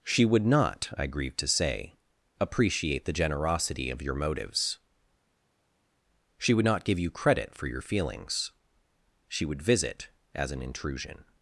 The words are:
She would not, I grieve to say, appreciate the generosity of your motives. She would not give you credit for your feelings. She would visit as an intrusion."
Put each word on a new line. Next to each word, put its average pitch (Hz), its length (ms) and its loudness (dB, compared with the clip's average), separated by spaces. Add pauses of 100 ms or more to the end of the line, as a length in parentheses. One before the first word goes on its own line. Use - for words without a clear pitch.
She - 220 4
would 110 200 4
not, 117 520 2
I 71 100 0
grieve 67 300 -4
to - 100 -2
say, 60 480 -2 (440)
appreciate 85 640 0
the - 80 -2
generosity 76 800 0
of 64 100 -8
your 67 140 -2
motives. - 640 -2 (1600)
She - 160 2
would 110 140 4
not 110 200 2
give 98 140 2
you 85 120 -2
credit - 440 0
for - 120 -8
your 64 160 -6
feelings. - 680 -4 (760)
She - 160 -4
would 73 180 -4
visit 85 460 0 (260)
as 69 160 -2
an 69 100 -6
intrusion." 65 640 -8 (160)